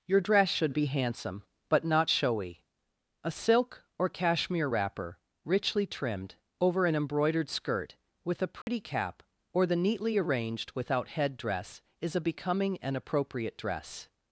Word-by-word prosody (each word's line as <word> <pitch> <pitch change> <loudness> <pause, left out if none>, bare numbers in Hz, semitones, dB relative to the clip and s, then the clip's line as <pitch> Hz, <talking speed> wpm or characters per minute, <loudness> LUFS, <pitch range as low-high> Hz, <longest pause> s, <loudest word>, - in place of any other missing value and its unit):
Your 195 +2 +6
dress 200 0 +6
should 155 -4 +1
be 150 +1 +2
handsome, 120 -7 -3 0.3
but 155 +1 +4
not 160 0 +4
showy. 95 -8 +1 0.6
A 165 - -3
silk 235 +8 +2
or 185 - +2
cashmere 170 -3 +1
wrapper, 100 -6 -2 0.3
richly 200 +3 +2
trimmed, 100 - -5 0.3
over 180 0 +4
an 160 -3 +3
embroidered 150 +1 +1
skirt, - - -2 0.3
with 175 +2 -3
a 185 - +2
pretty 235 0 -5
cap, - - -4 0.3
or 185 +1 +5
the 175 -1 +1
neatly 210 +4 +1
arranged 120 - -1
without 125 0 -1
head 140 -4 -1
dress, 105 -8 -5 0.2
is 170 +1 -4
a 180 - +2
becoming 185 +3 -1
and 135 0 -2
appropriate 130 -4 -2
dress. - - -6
160 Hz, 150 wpm, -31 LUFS, 130-185 Hz, 0.6 s, Your